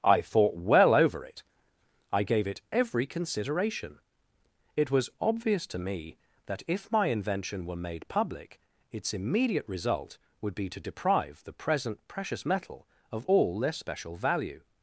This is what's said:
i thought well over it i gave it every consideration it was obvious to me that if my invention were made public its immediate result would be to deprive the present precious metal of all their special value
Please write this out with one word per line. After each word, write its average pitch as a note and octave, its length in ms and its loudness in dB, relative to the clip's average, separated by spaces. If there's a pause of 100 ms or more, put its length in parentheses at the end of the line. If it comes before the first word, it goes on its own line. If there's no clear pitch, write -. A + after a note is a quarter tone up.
i F#2+ 180 8
thought G#2 340 4
well A#2+ 380 6
over G#2 300 4
it C#2 200 -18 (680)
i G2+ 120 2
gave G#2+ 240 2
it G2 140 -6 (100)
every A3 340 0
consideration D#3+ 960 -4 (760)
it C#3+ 160 2
was C3 180 2 (100)
obvious A3 480 0
to F#2 120 -6
me F2+ 380 -4 (300)
that G2 200 -4
if F#3+ 240 -4
my G#3+ 160 2
invention G2+ 580 -2
were F2 100 -6
made E2+ 320 -6
public D#3+ 520 -6 (320)
its - 220 -6
immediate E3 540 -2
result F#2 500 -4 (240)
would G#2 140 -4
be G2 140 -4
to G2 100 -10
deprive F#2 680 -2
the D#2+ 80 -12
present C3 540 -2
precious - 380 -6
metal F3+ 420 -4 (240)
of A2+ 160 -6
all A2 320 4
their C#3+ 140 0
special - 420 -8
value G#2+ 460 -2 (220)